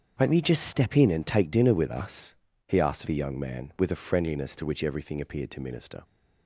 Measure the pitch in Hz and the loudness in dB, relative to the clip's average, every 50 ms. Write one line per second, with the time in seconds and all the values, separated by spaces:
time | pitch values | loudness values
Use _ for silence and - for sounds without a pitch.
0 | _ _ _ - 131 131 151 170 - - 165 151 - - - - 127 - - 143 | _ _ _ 0 2 4 4 2 4 4 2 4 4 2 4 2 0 4 6 6
1 | 143 104 82 80 78 - - 107 92 76 107 113 123 127 110 82 78 60 58 64 | 6 6 4 0 -2 0 2 2 2 4 2 4 4 4 4 2 0 -2 -2 -8
2 | - - - - - - - _ _ _ _ _ _ _ - 92 78 71 - - | -6 -6 -6 -6 -6 -8 -10 _ _ _ _ _ _ _ 2 2 2 2 -2 -4
3 | - - 80 73 71 69 67 67 69 65 64 64 65 73 - - 92 82 87 - | -4 -4 -4 -2 -4 -4 -6 -6 -8 -8 -8 -10 -12 -12 -2 -2 -2 -2 -2 -6
4 | - - - 90 87 80 78 71 69 67 - - 78 73 73 - 78 76 67 73 | -2 0 0 0 0 0 -2 -4 -4 -6 -6 -6 -4 -4 -4 -2 -4 -4 -4 -6
5 | 71 - 76 73 69 _ - 73 69 69 - 71 67 64 62 58 - - - 50 | -8 -6 -8 -8 -8 _ -8 -8 -8 -8 -10 -10 -10 -10 -10 -10 -12 -14 -14 -16
6 | - _ _ _ _ _ _ _ _ | -18 _ _ _ _ _ _ _ _